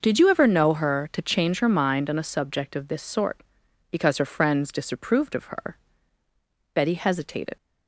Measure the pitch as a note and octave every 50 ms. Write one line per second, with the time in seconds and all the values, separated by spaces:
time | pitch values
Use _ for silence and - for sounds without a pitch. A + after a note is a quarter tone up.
0 | - A3 G#3+ A3+ E4+ F#4+ F#4 E4 D4 A#3+ F#3+ E3 D#3 D#3 D#3+ D3+ D#3 D3 C#3 C#3
1 | D3 - - - - - - F#3+ E3+ E3+ F3+ - A#3+ A#3 G#3 D#3+ C#3 C3+ C3+ C#3
2 | C#3+ D3 D3+ D#3 D#3+ - - D#3 C#3+ C#3 - C#3+ C#3+ _ - C#3+ C#3 C#3+ D#3 D3+
3 | - - - G#3+ G#3 - - _ - _ _ _ _ _ _ _ _ _ - E3
4 | - D#3 C#3 - C#3+ - - - E3 D3+ D3 C#3+ C#3+ - - D3 - - B2+ -
5 | - - A#3 C4 D4+ - - - - - - - _ - - _ _ _ _ _
6 | _ _ _ _ _ _ _ _ _ _ _ _ _ _ _ D#3+ C#3+ D#3 F3+ E3+
7 | - G3+ F#3 F3 D3 - - - D2 - - _ _ _ _ _ _